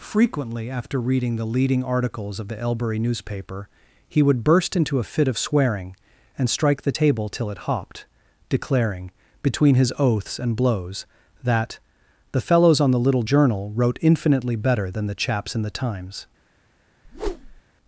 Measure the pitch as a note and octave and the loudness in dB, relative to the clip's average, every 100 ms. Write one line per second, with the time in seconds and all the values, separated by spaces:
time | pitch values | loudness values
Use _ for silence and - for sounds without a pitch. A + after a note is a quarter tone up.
0 | - G#3 A#3+ D3 A#2+ A#2 A2+ C3 - C3+ | 0 2 2 0 -6 -6 -6 -6 -4 -2
1 | A#2+ C3 B2 A2+ A2 B2 C3 B2+ B2+ B2+ | 0 0 0 -2 -2 0 2 0 0 0
2 | A#2+ - G#2 G2+ G2+ G#2+ A#2+ A#2 A#2 A2 | -2 -4 -8 -8 -8 -6 -4 -2 -2 -2
3 | A#2 A#2 - G2+ - F#2+ G2+ _ _ _ | -2 -2 -6 -10 -8 -12 -12 _ _ _
4 | _ D#3 C#3+ B2+ A2+ F3 - F#3 D#3 C#3 | _ 2 4 2 4 2 2 -2 0 -2
5 | A2+ - C3+ A#2 - D3 C3 G#2 F#2 F#2+ | -2 0 0 -2 -2 0 0 -2 -8 -14
6 | _ _ _ - B2+ - D3 C#3+ - - | _ _ _ -4 -4 0 0 0 -2 0
7 | D#3 A2+ G#2+ - A2 G2+ - A2+ - - | 0 2 -4 -6 -6 -6 -4 -4 -6 -20
8 | - _ _ _ _ C3 - C3+ A2 F#2 | -20 _ _ _ _ -4 0 0 0 -4
9 | F2+ _ _ _ C#3+ - D3 C3 B2+ - | -10 _ _ _ -4 4 4 6 2 2
10 | C3+ A2 - - B2 A2+ B2+ G#2 F2+ G2 | 2 2 -4 -6 -4 0 0 0 -4 -12
11 | - _ _ _ B2 A2+ A2+ - _ _ | -14 _ _ _ -2 0 -2 -10 _ _
12 | _ _ _ C3 - E3+ E3+ C#3+ C#3 B2+ | _ _ _ -4 2 6 6 6 4 4
13 | B2 C3 A2 C#3+ C#3+ G2+ G#2 G#2+ B2 - | 2 2 2 4 4 2 -4 0 0 2
14 | D#3+ E3 D#3 C3+ B2 A2+ B2+ A#2+ F#2+ F2+ | 4 4 4 2 0 -2 0 0 -2 -4
15 | G#2 G2+ - G#2+ - A2+ G#2+ - B2+ G2 | -4 -4 -4 -4 -4 -4 -4 -4 -6 -6
16 | F#2 - - _ _ _ _ _ _ _ | -10 -14 -18 _ _ _ _ _ _ _
17 | - - - - - - _ _ | -20 -8 -6 -6 -16 -20 _ _